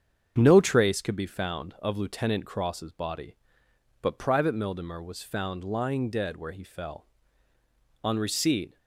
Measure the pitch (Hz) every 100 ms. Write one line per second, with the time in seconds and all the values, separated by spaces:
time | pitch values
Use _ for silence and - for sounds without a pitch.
0 | _ _ _ - 123 190 - 127 101 95
1 | - 98 95 - 90 82 82 - 107 104
2 | 98 - 113 104 - - 87 - 82 -
3 | 82 78 65 _ _ _ _ _ _ _
4 | 90 - - 135 156 110 101 90 85 85
5 | 85 90 - 104 95 92 92 113 127 135
6 | 123 110 95 80 80 95 92 - 82 -
7 | _ _ _ _ _ _ _ _ _ _
8 | 110 110 107 - 165 120 85 _